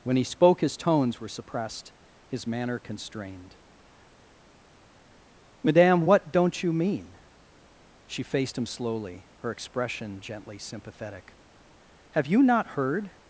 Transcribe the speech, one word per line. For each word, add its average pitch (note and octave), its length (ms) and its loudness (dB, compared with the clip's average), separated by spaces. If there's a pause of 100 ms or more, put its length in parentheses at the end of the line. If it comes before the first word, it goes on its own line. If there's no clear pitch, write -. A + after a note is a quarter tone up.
When B2+ 120 0
he B2+ 80 4
spoke F3 380 4
his D3+ 160 -2
tones C#3 420 2
were A2 80 -12
suppressed - 640 -10 (340)
his B2 200 -6
manner A#2+ 320 -4
constrained. F#2+ 760 -12 (2000)
"Madame E3+ 460 6
what F3 280 4
don't F3+ 300 2
you F3 100 0
mean?" E3 440 -2 (880)
She - 160 -10
faced C3+ 360 -2
him A#2 80 -2
slowly, G#2+ 600 -8 (100)
her A#2+ 120 -6
expression A2 680 -8
gently G#2 380 -14
sympathetic. G#2 760 -14 (760)
"Have C#3+ 160 0
you G#3+ 160 4
not A#3+ 260 4
heard?" D3+ 420 -2 (180)